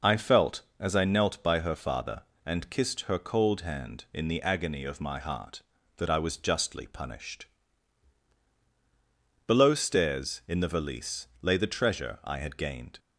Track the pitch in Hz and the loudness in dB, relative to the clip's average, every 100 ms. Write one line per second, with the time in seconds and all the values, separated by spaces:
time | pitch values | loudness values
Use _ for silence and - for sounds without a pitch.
0 | 101 110 - 123 78 - _ _ 95 98 | 4 2 6 6 6 -2 _ _ 0 2
1 | 95 104 104 - 85 82 82 80 - 64 | 4 4 4 2 2 2 0 -2 -2 -4
2 | 58 53 _ _ - 85 - - 127 - | -4 -10 _ _ -4 -4 -2 -2 -2 -4
3 | - 90 - 113 107 101 85 71 62 55 | -2 -4 0 2 2 2 -4 -6 -8 -12
4 | - - 80 82 92 95 82 71 67 71 | -10 -6 -2 -2 0 -2 -2 -4 -8 -6
5 | 71 69 78 64 50 - _ _ _ - | -8 -6 -6 -8 -10 -18 _ _ _ -6
6 | 82 80 82 - - 80 - - - - | 0 0 0 -2 0 0 -2 -6 -14 -10
7 | 65 55 - - - _ _ _ _ _ | -10 -10 -12 -14 -16 _ _ _ _ _
8 | _ _ _ _ _ _ _ _ _ _ | _ _ _ _ _ _ _ _ _ _
9 | _ _ _ _ - 120 139 151 - 95 | _ _ _ _ 2 6 6 6 2 2
10 | 80 69 67 - - 87 87 82 73 62 | 2 0 -6 -10 -4 -2 0 -2 -2 -8
11 | - - - _ 87 92 107 - 117 92 | -10 -12 -14 _ 0 2 0 0 0 0
12 | 62 - - 71 73 - 76 64 62 - | -6 -10 -8 -6 -6 -4 -6 -6 -14 -18
13 | _ | _